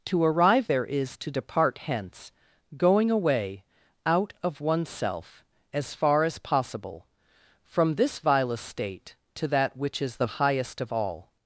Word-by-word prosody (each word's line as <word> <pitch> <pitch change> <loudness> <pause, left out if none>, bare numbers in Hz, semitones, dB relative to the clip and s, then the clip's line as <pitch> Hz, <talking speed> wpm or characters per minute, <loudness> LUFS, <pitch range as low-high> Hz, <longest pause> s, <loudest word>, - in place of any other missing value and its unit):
To 175 -3 +1
arrive 175 +10 +5
there 130 - +1
is 135 -2 -3
to 155 - -7
depart 140 0 0
hence, 95 -6 -7 0.4
going 200 +8 +5
away, 125 - 0 0.4
out 175 +5 +2
of 175 -5 -3
oneself, 160 +1 -3 0.3
as 145 -2 -4
far 150 0 +4
as 165 0 -2
possible, 135 -5 -3 0.6
from 160 -2 +1
this 250 +6 +1
vile 135 -5 +3
estate 100 -4 -8 0.2
to 155 - -3
that 135 -2 +2
which 140 +2 -4
is 130 -4 -4
the 125 - +1
highest 135 +1 -1
of 125 - -5
all. 100 -7 -4
145 Hz, 145 wpm, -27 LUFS, 130-165 Hz, 0.6 s, arrive